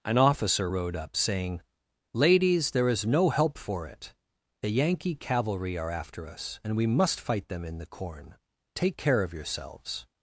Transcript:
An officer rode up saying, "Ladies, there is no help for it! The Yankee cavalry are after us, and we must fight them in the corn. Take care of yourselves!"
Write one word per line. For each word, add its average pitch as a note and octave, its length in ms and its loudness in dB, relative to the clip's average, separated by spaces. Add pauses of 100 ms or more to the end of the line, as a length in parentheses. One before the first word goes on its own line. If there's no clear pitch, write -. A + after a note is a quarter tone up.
An A2+ 140 2
officer B2 500 4
rode F2+ 300 -2
up D#2 220 -6
saying, F2+ 440 -2 (520)
"Ladies, F3 580 4
there B2 160 2
is G#2+ 180 0
no B2 260 4
help D#3 260 0
for F2 280 -6
it! - 280 -16 (480)
The G#2+ 80 0
Yankee D#3+ 440 0
cavalry G#2 640 -2
are E2 120 -2
after E2+ 360 -6
us, - 380 -12
and A2 140 0
we A2+ 100 2
must B2+ 320 2
fight A2 300 -4
them F2 160 -6
in E2 140 -8
the E2 60 -8
corn. D#2+ 500 -10 (400)
Take F#3 200 0
care B2 280 2
of E2 100 -4
yourselves!" - 760 -10 (160)